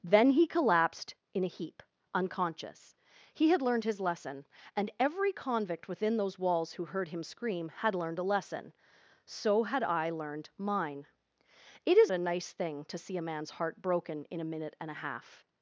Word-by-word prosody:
Then 210 +9 +8
he 330 +5 +7
collapsed 170 - +3 0.2
in 190 - 0
a 185 - -2
heap, 165 -3 -10 0.3
unconscious. 180 -3 -3 0.4
He 315 +1 +5
had 360 +1 +5
learned 245 -3 +2
his 220 -2 -2
lesson, 140 -6 -4 0.3
and 205 0 0
every 365 +10 +2
convict 215 - -3
within 215 +5 0
those 195 -2 -2
walls 170 -3 +1
who 175 - -6
heard 190 0 -4
him 165 0 -6
scream 175 -2 -5
had 220 +7 0
learned 165 -2 -3
a 180 - -2
lesson. 200 0 -2 0.5
So 215 0 +2
had 275 +3 0
I 165 -1 +1
learned 155 -2 -7
mine. 180 -9 -2 0.8
It 355 - +6
is 450 -1 +10
a - - +1
nice 175 0 -2
thing 155 -6 -5
to 175 - -8
see 185 +2 -7
a 170 - -3
man's 155 -2 -6
heart 165 -1 -4
broken 170 -5 -2
in 175 - -8
a 165 - -4
minute 160 -1 -6
and 160 -2 -8
a 150 - -10
half. - - -8
180 Hz, 185 wpm, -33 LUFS, 165-215 Hz, 0.8 s, is